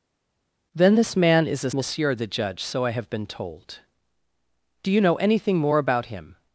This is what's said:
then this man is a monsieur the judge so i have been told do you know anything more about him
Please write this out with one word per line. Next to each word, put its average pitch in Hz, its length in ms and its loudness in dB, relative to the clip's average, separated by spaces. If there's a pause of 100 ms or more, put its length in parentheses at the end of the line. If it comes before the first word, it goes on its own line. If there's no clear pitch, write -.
(720)
then 180 200 6
this 226 220 2
man 165 320 4
is 131 160 -4
a 131 100 -2
monsieur 139 400 -2
the 113 140 -4
judge 98 340 -6
so 127 240 -4
i 120 60 -2
have 117 180 -6
been 107 160 -6
told - 540 -14 (1040)
do 190 80 -2
you 208 80 4
know 175 160 4
anything 202 420 0
more 147 220 2
about 127 260 -2
him 85 300 -14 (180)